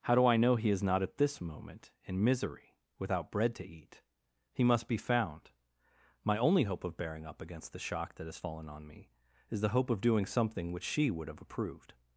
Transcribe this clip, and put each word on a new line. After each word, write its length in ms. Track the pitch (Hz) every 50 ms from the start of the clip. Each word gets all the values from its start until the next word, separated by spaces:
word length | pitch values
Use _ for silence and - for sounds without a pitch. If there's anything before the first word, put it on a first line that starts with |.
| -
How 100 | - 120
do 100 | 127 127
I 100 | 123 117
know 200 | 113 117 123 123
he 160 | 113 107 107
is 100 | 101 92
not 220 | 98 98 92 95 95
at 160 | 87 _ -
this 200 | 143 143 - -
moment 520 | 87 82 78 78 - 80 85 - - - _ _ _
in 180 | - 92 95 104
misery, 520 | 120 131 123 - 80 71 - - _ _ _ _ _ _
without 340 | _ 98 92 98 90 87 -
bread 220 | - 104 113 120 107
to 100 | - -
eat? 360 | - 85 80 - _ - - _ _ _ _ _ _ _ _ _ _
He 120 | _ - 123
must 240 | 123 120 113 -
be 100 | - 120
found! 540 | 101 - - 123 120 110 87 76 80 _ - _ _ _ _ _ _ _ _ _ _ _ _ _ _ _
My 160 | 110 104 107
only 240 | 117 151 196 185 120
hope 200 | 104 95 - -
of 140 | 87 82
bearing 300 | - 87 80 78 78 80
up 120 | 80 78 -
against 320 | - 80 87 80 - -
the 80 | - -
shock 360 | - - 92 82 82 - -
that 100 | - 82
has 140 | 80 78
fallen 320 | - - 82 80 80 80 76
on 180 | 76 76 76
me, 240 | 73 - - - _ _ _ _ _ _ _ _ _
is 100 | 120 101
the 100 | 104 101
hope 200 | 95 127 131 131
of 100 | 117 98
doing 240 | 107 120 113 107 98
something 480 | - - 123 110 110 - - 87 87
which 120 | 87 87 -
she 260 | - - 156 151 127
would 160 | 87 80 78
have 140 | 78 76 73
approved. 540 | - _ - - 110 87 71 - - - - _ _ _ _